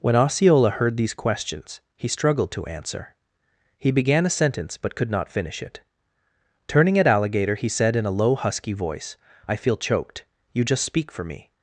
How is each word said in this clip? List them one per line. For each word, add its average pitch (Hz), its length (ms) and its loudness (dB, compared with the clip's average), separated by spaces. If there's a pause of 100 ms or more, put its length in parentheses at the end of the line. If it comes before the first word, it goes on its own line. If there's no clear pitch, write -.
When 120 140 2
Osceola 139 560 6
heard 117 260 0
these 113 160 -2
questions - 680 -6 (160)
he - 120 -8
struggled 139 440 0
to - 140 -8
answer. - 480 -12 (640)
He 135 140 0
began 139 340 2
a 180 60 0
sentence 127 440 -2
but - 200 -6
could 117 160 -2
not 95 180 -2
finish 85 320 -6
it. - 200 -14 (880)
Turning 180 300 4
at 190 80 4
Alligator 104 480 2
he 110 160 -4
said 113 260 0
in 113 120 0
a 98 40 -2
low 104 220 2
husky 107 400 -4
voice: 85 420 -6 (300)
"I 104 120 -4
feel 117 180 0
choked. - 480 -4 (300)
You 123 100 0
just 127 220 0
speak 156 260 -4
for - 140 -10
me." - 260 -14 (120)